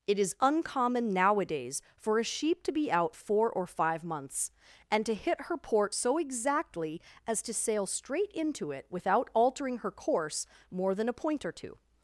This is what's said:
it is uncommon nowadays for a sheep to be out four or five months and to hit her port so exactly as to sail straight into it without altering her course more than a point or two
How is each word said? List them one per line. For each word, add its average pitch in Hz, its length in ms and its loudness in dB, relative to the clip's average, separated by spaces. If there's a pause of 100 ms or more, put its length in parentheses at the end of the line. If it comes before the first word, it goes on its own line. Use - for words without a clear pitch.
it 202 120 2
is 196 220 0
uncommon 247 720 2
nowadays 180 680 2 (140)
for 214 240 0
a 233 40 0
sheep 311 400 -2
to - 80 -2
be 302 200 0
out 170 240 2
four 220 340 2
or 185 180 -2
five 160 360 0
months 156 480 -4 (380)
and 214 160 2
to 226 80 0
hit 311 280 0
her 330 160 -4
port 208 380 2
so 262 240 0
exactly 262 840 -2 (260)
as 220 160 -2
to 226 100 -8
sail 214 320 0
straight 339 460 -4
into 302 400 -4
it 135 180 -8
without 190 440 0
altering 247 460 0
her 196 120 -4
course - 540 -2 (260)
more 190 240 0
than 220 140 -2
a 233 40 -4
point 311 320 -2
or 170 60 -4
two - 260 -14 (260)